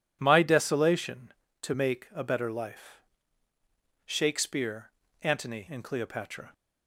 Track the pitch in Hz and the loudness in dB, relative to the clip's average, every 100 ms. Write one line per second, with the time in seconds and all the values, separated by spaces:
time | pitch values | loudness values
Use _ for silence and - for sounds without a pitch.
0 | _ _ 135 160 160 156 - 147 156 170 | _ _ 6 6 8 4 4 2 2 2
1 | - 123 120 _ _ _ - 131 135 127 | -4 -12 -18 _ _ _ -6 0 0 -2
2 | - 175 127 123 120 113 110 - - - | -8 -10 -4 -2 -2 -6 -8 -12 -20 -20
3 | _ _ _ _ _ _ _ _ _ _ | _ _ _ _ _ _ _ _ _ _
4 | - - 151 143 - 147 117 110 - _ | -8 0 0 0 -4 -2 -4 -6 -14 _
5 | _ _ 160 147 123 113 98 135 - 131 | _ _ -2 -2 -4 -10 -10 -12 -6 -6
6 | 110 117 101 - - _ _ _ | -6 -8 -10 -14 -18 _ _ _